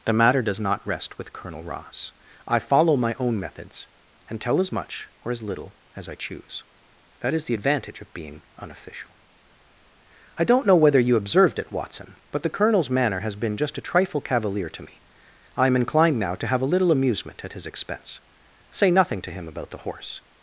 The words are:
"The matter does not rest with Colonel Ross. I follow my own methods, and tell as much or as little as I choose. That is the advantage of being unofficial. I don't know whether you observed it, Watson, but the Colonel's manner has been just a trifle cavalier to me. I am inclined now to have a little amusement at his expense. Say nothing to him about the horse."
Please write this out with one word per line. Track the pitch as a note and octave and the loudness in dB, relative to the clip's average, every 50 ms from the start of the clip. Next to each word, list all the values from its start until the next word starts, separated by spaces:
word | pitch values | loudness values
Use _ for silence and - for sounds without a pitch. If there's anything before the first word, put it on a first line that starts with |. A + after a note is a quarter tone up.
| _ | _
"The | - A2 | 0 2
matter | A2+ A2+ A#2+ C3+ C3+ | 4 4 6 4 4
does | A2+ G#2+ F#2+ G2+ | 0 -2 -2 -2
not | G#2+ G2 G2+ - - | 0 -2 -2 -2 -2
rest | G2+ F2+ - - - - - | -4 -4 -4 -6 -10 -10 -12
with | - - - | -12 -12 -12
Colonel | - - F#2 E2 D2+ E2 | -14 -12 -10 -12 -10 -8
Ross. | E2+ C#2+ D2+ - - - - - - _ _ - - - - - | -8 -10 -10 -10 -12 -12 -12 -12 -14 _ _ -20 -20 -20 -20 -4
I | - A#2+ | -2 -2
follow | A#2 - - C#3 C#3+ E3+ E3+ D3+ | -2 2 2 4 4 6 4 4
my | B2+ A#2+ A#2 A2+ - | 2 2 -2 -2 0
own | B2+ B2 A#2 G2+ | 0 0 0 -2
methods, | F2+ E2 - - F2+ F#2 - - - _ _ _ _ _ _ _ _ | -4 -6 -10 -12 -16 -14 -14 -16 -18 _ _ _ _ _ _ _ _
and | - A2 G#2+ | -10 -10 -6
tell | - A#2+ B2+ E3 | -2 0 0 0
as | F#3 F3+ | 0 -2
much | - G2+ - - - - - - _ _ _ | -4 -6 -6 -6 -12 -12 -12 -16 _ _ _
or | A#2 | -6
as | B2 A2+ A2+ | -6 -6 -4
little | G#2 F#2 D2+ D2+ F#2+ - _ _ _ _ | -6 -6 -6 -8 -14 -16 _ _ _ _
as | G2 F2+ F2 | -12 -10 -10
I | D#2 | -10
choose. | - - - F2+ D2+ - - - - - _ _ _ _ _ _ _ _ _ _ _ | -10 -10 -10 -10 -12 -12 -12 -14 -14 -14 _ _ _ _ _ _ _ _ _ _ _
That | - B2+ D3+ | -4 -2 -2
is | D#3+ - | -2 -2
the | - | -2
advantage | A#2+ G2+ G2+ C3+ D3 B2+ - - - - | -4 -2 0 -2 -2 -2 -4 -10 -14 -16
of | - _ _ | -18 _ _
being | F2 D#2 D2 D2 D2+ - _ _ | -12 -12 -12 -14 -16 -18 _ _
unofficial. | - G2+ E2 D2+ - - - - - - - _ _ _ _ _ _ _ _ _ _ _ _ _ _ _ _ _ _ _ _ - - - - - | -14 -14 -14 -14 -16 -16 -16 -14 -14 -16 -16 _ _ _ _ _ _ _ _ _ _ _ _ _ _ _ _ _ _ _ _ -20 -20 -20 -18 -2
I | - E3+ | 0 4
don't | E3 A#3+ B3+ - | 4 4 4 8
know | G#3 F#3+ | 6 8
whether | E3+ D3+ D3 C#3 C3+ | 8 8 8 8 6
you | A#2+ B2 A#2+ | 6 6 4
observed | A2+ G2+ G2 - F3+ G3 D3 - G#2 | 4 2 2 4 6 6 6 4 -2
it, | F2 - G#2 | -8 -4 -4
Watson, | F2 D2+ - - - - - - - _ _ | -6 -6 -6 -10 -12 -12 -14 -20 -20 _ _
but | - C#3+ - | -6 -2 -2
the | D#3 | -2
Colonel's | - - G#3 A3+ A3+ F#3+ D3+ A#2+ | 0 2 2 4 4 2 2 2
manner | B2+ C3 B2+ A2 G2 F#2 | 2 2 2 2 0 0
has | G2+ A2 G2+ | -2 -4 -4
been | G2+ A#2 A2 G#2 | -2 -2 -2 0
just | G#2 D3 C#3+ - | -2 -4 -4 -4
a | - - | -8 -8
trifle | - - F3+ F#3+ - - D3+ | 0 2 2 2 2 -2 -6
cavalier | - - C3+ A#2+ G#2+ G#2 G2 G#2 F2+ D#2+ | -2 0 -2 0 0 0 -2 -2 -4 -4
to | - - F2 | -8 -12 -14
me. | - - _ _ _ _ - - - - _ _ _ _ | -16 -18 _ _ _ _ -20 -20 -20 -20 _ _ _ _
I | C3 C3 | 0 2
am | C3 B2+ | 2 4
inclined | B2+ A#2+ - - D#3 E3 E3 D3 A2+ | 2 0 2 2 4 4 4 2 0
now | G2+ E2+ F#2 | -2 -4 -4
to | - - | -4 -2
have | G#2+ B2+ B2 | -2 0 0
a | C3 C#3 | 0 0
little | F3 F#3 F#3+ F3 D#3+ | 0 2 4 4 4
amusement | C3+ C3+ C3 G#2+ - - - - - - | 4 2 2 0 -2 -6 -12 -14 -12 -12
at | F#2+ - | -12 -10
his | F#2+ E2+ | -10 -10
expense. | D#2+ - - - - D#2 - - - - - _ _ _ _ _ _ _ _ _ _ | -8 -6 -8 -6 -6 -8 -10 -10 -14 -16 -16 _ _ _ _ _ _ _ _ _ _
Say | - - G3+ F#3 | 0 2 2 4
nothing | F3 F#3+ - - A2 F#2+ - | 6 4 2 2 -2 -6 -6
to | F#2 E2+ | -8 -10
him | F#2 F2 E2 | -10 -10 -10
about | D#2+ D#2+ D2+ - | -10 -10 -10 -10
the | D#2 D2+ - | -12 -10 -8
horse." | G2+ - - - - - - _ _ _ _ | -8 -8 -8 -10 -12 -12 -12 _ _ _ _